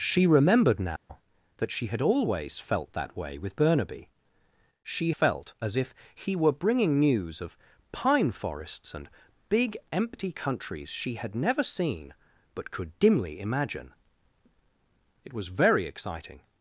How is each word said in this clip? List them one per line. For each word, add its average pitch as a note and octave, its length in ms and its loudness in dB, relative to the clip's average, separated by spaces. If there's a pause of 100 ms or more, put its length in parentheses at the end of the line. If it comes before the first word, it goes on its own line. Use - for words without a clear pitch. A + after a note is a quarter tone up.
She F#3 220 4
remembered D#3+ 540 6
now E2+ 400 -6 (380)
that A2+ 120 -2
she - 160 -6
had G#2+ 160 -6
always C3 560 0
felt - 360 -4
that - 220 -8
way D2 220 -8
with F#2+ 180 -8
Burnaby; C3 540 0 (760)
she - 280 -4
felt A2+ 500 0
as A2 160 -2
if C3 160 -2 (220)
he F#3+ 220 -4
were D#3 160 4
bringing F3 480 2
news G#2 420 2
of E2+ 160 -12 (320)
pine B3+ 400 2
forests - 640 -8
and D2 160 -12 (400)
big A3+ 260 2 (160)
empty G3 400 -4
countries F#2 580 -6
she - 260 -6
had G#2 180 -8
never A3+ 300 0
seen G#2 500 -2 (400)
but - 160 -8
could E2 300 -6
dimly G#2 400 4
imagine. G#2 520 -4 (1300)
It C#3 80 -14
was G2+ 140 -6
very G#2+ 400 2
exciting. D#2+ 540 -10 (180)